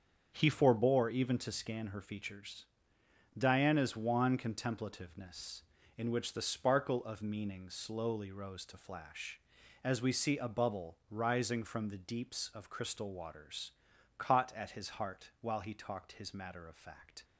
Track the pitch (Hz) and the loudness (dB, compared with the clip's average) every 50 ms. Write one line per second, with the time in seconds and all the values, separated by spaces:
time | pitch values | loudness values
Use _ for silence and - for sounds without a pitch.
0 | _ _ _ _ _ _ _ - - 151 - - 151 131 120 104 117 131 135 131 | _ _ _ _ _ _ _ 4 4 4 6 8 8 8 8 8 6 6 6 6
1 | 117 117 107 127 127 123 127 - - - 101 - - - 110 110 113 101 98 104 | 4 4 2 0 2 2 0 0 0 -4 -6 -6 -6 -6 -6 -6 -6 -6 -8 -10
2 | - - 107 98 - - 101 101 101 - - - - _ _ _ _ _ _ _ | -8 -8 -10 -8 -8 -10 -10 -10 -14 -14 -16 -16 -18 _ _ _ _ _ _ _
3 | _ _ _ _ _ _ _ 113 127 127 131 131 143 147 156 151 135 117 - 113 | _ _ _ _ _ _ _ 4 6 6 8 8 6 6 6 6 4 2 0 -2
4 | 110 117 120 120 127 127 127 123 - 117 107 - - 120 113 - 110 101 - - | 0 2 4 4 6 4 4 2 0 -4 -4 -2 -2 -2 -2 -2 -6 -8 -8 -10
5 | 92 85 - - 95 90 - - - - - - - _ _ _ _ - _ - | -14 -12 -12 -14 -14 -12 -12 -12 -12 -12 -12 -14 -16 _ _ _ _ -18 _ -4
6 | 113 117 117 120 117 - - - - - - - - 127 131 139 139 - 131 123 | -2 0 0 0 -2 -2 -4 -4 -2 -2 -4 2 4 6 6 6 4 2 -2 -2
7 | - 110 110 104 107 104 104 107 107 101 95 92 92 90 - - - - 110 110 | -2 -6 -8 -6 -4 -4 -4 -2 -4 -4 -6 -8 -12 -12 -10 -10 -8 -6 -4 -2
8 | 113 117 113 107 101 98 95 101 101 98 95 92 - - - - - - 95 82 | -2 -2 -2 -2 -6 -8 -8 -8 -8 -8 -8 -10 -12 -14 -16 -18 -14 -12 -12 -12
9 | 80 80 - - - - - _ _ _ _ - - - - _ - 127 131 110 | -12 -12 -12 -10 -10 -10 -12 _ _ _ _ -20 -20 -20 -20 _ 0 0 0 2
10 | 120 131 123 - - 151 143 143 127 117 101 120 120 120 104 95 85 82 82 _ | 2 0 2 2 0 0 0 0 -2 -4 2 4 4 4 2 0 -6 -8 -12 _
11 | _ _ 107 107 113 120 120 123 120 110 120 117 110 - - 117 110 104 101 95 | _ _ -4 0 2 2 2 2 2 0 -2 -2 -2 -4 -4 -4 -4 -4 -6 -8
12 | 90 - 117 117 123 - - - - - - 110 98 - - - 120 - - - | -8 -6 -6 -6 -6 -6 -6 -6 -6 -6 -8 -14 -14 -12 -8 -6 -6 -6 -4 -6
13 | 110 101 95 90 85 80 78 78 76 - - - - - _ _ _ _ _ _ | -6 -8 -6 -8 -10 -10 -12 -14 -16 -12 -10 -10 -10 -10 _ _ _ _ _ _
14 | _ _ _ - - - 131 127 127 - - 110 104 - - 110 95 - - - | _ _ _ -12 4 6 6 6 6 2 -6 -8 -8 -8 -8 -10 -10 -10 -4 -4
15 | 107 98 92 - - - _ _ - 113 110 107 95 110 104 - - - 101 92 | -4 -4 -4 -10 -18 -20 _ _ -4 -4 -4 -2 -4 -8 -10 -10 -8 -8 -8 -8
16 | - - - - 104 - - 98 92 90 90 87 85 82 82 - - 87 80 - | -10 -14 -16 -12 -12 -10 -10 -10 -10 -10 -12 -12 -14 -16 -18 -16 -18 -18 -18 -18
17 | - - _ - - _ _ | -20 -20 _ -20 -20 _ _